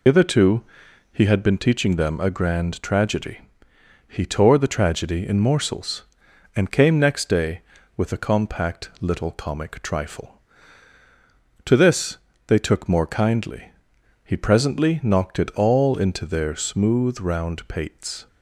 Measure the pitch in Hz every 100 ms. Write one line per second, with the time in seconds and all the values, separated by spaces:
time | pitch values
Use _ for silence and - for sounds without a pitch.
0 | 131 160 180 123 95 113 - - - _
1 | _ - 104 101 104 95 123 120 104 85
2 | 78 78 95 90 90 85 85 - - 101
3 | 107 80 - - - _ _ _ _ _
4 | _ - 87 - 104 143 135 - 92 85
5 | 82 85 98 101 113 147 - - - -
6 | _ _ _ _ _ - 95 - 147 156
7 | 143 - - 87 80 87 _ - _ -
8 | 90 - - 107 107 - 85 - - -
9 | 87 85 82 - - 76 78 - - 80
10 | 73 - - _ _ _ - - _ _
11 | _ _ _ _ _ _ - 123 180 -
12 | - - _ _ - 107 - 101 - 85
13 | 80 - 110 117 - - - _ _ _
14 | _ _ _ 92 - 110 139 143 156 165
15 | 120 95 92 - - - 107 127 139 131
16 | 95 - - 82 78 - - 98 107 120
17 | 123 123 92 85 85 82 - - 78 _
18 | - - - _